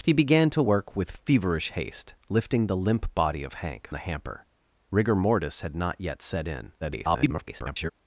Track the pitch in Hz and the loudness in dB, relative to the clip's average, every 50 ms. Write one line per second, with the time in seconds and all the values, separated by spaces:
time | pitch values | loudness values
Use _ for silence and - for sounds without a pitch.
0 | - 170 156 160 151 131 156 160 160 156 - 160 135 107 104 101 - - - 101 | 2 4 4 4 6 6 6 6 6 4 4 2 4 4 4 2 2 -2 -4 -4
1 | 90 - - - _ - 147 120 92 92 85 82 - - - - 71 - - - | -4 -4 -6 -8 _ 4 4 4 4 2 0 0 -2 -4 -6 -6 -8 -6 -10 -14
2 | - - - _ _ _ 98 113 - - - 117 110 95 98 92 92 104 113 113 | -16 -18 -20 _ _ _ -2 -2 0 2 0 0 2 2 0 0 2 2 2 2
3 | - - - 92 82 78 73 76 69 65 - - - 80 65 55 - - 73 73 | 0 -2 0 0 0 0 0 -4 -8 -10 -10 -8 -8 -8 -8 -10 -10 -10 -10 -8
4 | - 95 80 73 _ 62 50 - - _ _ _ _ _ _ _ _ _ 95 101 | -6 -6 -8 -8 _ -10 -12 -12 -16 _ _ _ _ _ _ _ _ _ 0 2
5 | 110 113 107 95 92 104 117 98 80 73 - - - 82 73 82 87 87 - - | 2 4 2 4 4 4 2 2 0 -2 -6 -6 -8 -6 -4 -4 -4 -4 -4 -4
6 | 92 82 67 - - - - 85 76 82 76 62 - - _ _ 80 76 - - | -6 -8 -6 -6 -8 -6 -4 -4 -4 -6 -8 -8 -10 -14 _ _ -8 -6 -6 -4
7 | - - 85 - - - - - - - - - 57 65 - - - 82 _ _ | -2 -2 2 2 2 2 2 -2 -8 -10 -12 -10 -8 -8 -6 -6 -6 -6 _ _
8 | _ | _